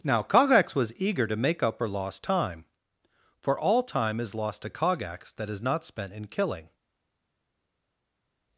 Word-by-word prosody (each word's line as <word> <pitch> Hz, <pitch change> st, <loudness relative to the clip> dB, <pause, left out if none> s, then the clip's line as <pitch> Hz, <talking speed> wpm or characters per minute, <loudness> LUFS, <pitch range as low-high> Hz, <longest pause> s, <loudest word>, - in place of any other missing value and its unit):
Now -, -, +2 dB
Kagax 275 Hz, -1 st, +6 dB
was 120 Hz, -4 st, -1 dB
eager 190 Hz, -, +1 dB
to 110 Hz, -, -2 dB
make 140 Hz, +10 st, 0 dB
up 115 Hz, -1 st, 0 dB
for 120 Hz, -, -2 dB
lost 95 Hz, -1 st, -5 dB
time; 90 Hz, -, -1 dB, 0.7 s
for 140 Hz, -, 0 dB
all 230 Hz, +5 st, +4 dB
time 110 Hz, -, -1 dB
is 115 Hz, -4 st, -4 dB
lost 110 Hz, -1 st, -4 dB
to 105 Hz, -, -7 dB
Kagax 155 Hz, -, -2 dB
that 110 Hz, -1 st, -7 dB
is 105 Hz, -2 st, -6 dB
not 135 Hz, +8 st, -1 dB
spent 100 Hz, -9 st, -6 dB
in 105 Hz, +1 st, -10 dB
killing. 100 Hz, -, -3 dB
110 Hz, 160 wpm, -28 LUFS, 105-165 Hz, 0.7 s, Kagax